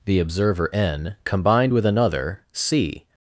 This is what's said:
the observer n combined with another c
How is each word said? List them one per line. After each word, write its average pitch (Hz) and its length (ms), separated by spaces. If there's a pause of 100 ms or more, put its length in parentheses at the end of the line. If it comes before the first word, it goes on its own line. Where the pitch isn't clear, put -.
the 95 140
observer 85 560
n 87 500
combined 113 500
with 117 120
another 98 580 (100)
c - 560 (140)